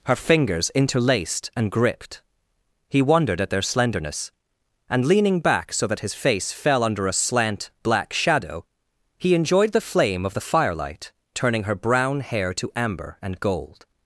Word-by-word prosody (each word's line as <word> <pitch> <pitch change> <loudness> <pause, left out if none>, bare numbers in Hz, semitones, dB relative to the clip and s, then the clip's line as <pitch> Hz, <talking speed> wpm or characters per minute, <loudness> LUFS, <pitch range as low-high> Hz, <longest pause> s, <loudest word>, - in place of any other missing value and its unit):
Her 125 - +3
fingers 120 - +2
interlaced 130 - +1
and 115 -3 -1
gripped; 115 +4 -2 0.7
he 140 -1 +3
wondered 155 -3 +3
at 95 -1 -2
their 95 - 0
slenderness; 95 - -1 0.6
and 125 0 +1
leaning 190 +1 +4
back - - +1
so - - 0
that - - -3
his - - -6
face 90 -2 0
fell 135 -5 +1
under 105 -3 -1
a 95 - -1
slant, 110 -3 0
black - - 0
shadow, - - 0 0.5
he 180 0 +3
enjoyed 185 +6 +3
the 230 -3 +1
flame 95 - +1
of 95 - -4
the - - -6
firelight, - - -2 0.2
turning 115 -4 0
her 105 0 -1
brown 125 +7 0
hair 105 -7 -3
to 90 - -5
amber 100 -9 -5
and 95 -3 -8
gold. - - -5
120 Hz, 160 wpm, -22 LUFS, 95-140 Hz, 0.7 s, leaning